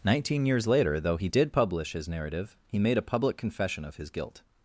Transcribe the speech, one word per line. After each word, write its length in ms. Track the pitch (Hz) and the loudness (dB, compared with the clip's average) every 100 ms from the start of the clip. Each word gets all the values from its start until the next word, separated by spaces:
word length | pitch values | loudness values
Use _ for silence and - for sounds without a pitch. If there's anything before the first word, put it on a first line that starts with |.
Nineteen 420 | 101 143 135 147 135 | 2 0 0 0 2
years 180 | 123 | 2
later, 340 | 113 135 92 78 | 4 4 4 2
though 180 | 82 85 | 0 0
he 120 | 92 | 2
did 260 | 127 147 | 2 2
publish 420 | - 110 87 78 | 2 2 0 -4
his 140 | 82 78 | -6 -6
narrative, 480 | 82 76 80 101 _ _ | -6 -4 -6 -8 _ _
he 100 | 107 | 0
made 200 | 104 117 | 2 2
a 40 | |
public 340 | - 120 131 | 0 0 0
confession 480 | - 110 - 95 - | -2 -6 -4 -4 -4
of 120 | 73 | -10
his 160 | - 73 | -10 -10
guilt. 320 | - 76 - _ _ | -8 -10 -12 _ _